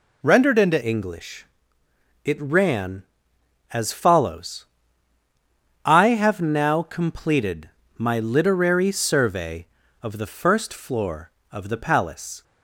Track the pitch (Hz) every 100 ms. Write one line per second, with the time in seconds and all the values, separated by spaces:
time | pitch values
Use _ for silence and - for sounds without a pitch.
0 | _ _ 135 214 277 233 196 160 117 113
1 | 95 85 - - - _ _ _ _ _
2 | _ _ - 147 143 170 196 113 92 95
3 | _ _ _ _ _ _ _ 117 110 -
4 | 180 170 104 82 - - _ _ _ _
5 | _ _ _ _ _ _ _ _ - 160
6 | 214 226 208 202 160 147 147 160 165 -
7 | 170 - 160 147 101 82 - _ _ -
8 | 117 117 110 135 180 185 175 180 190 190
9 | - 147 120 92 82 82 82 _ _ _
10 | 113 101 104 - 170 214 - - - 120
11 | 98 78 80 _ _ 107 101 113 - 143
12 | 87 - - - _ _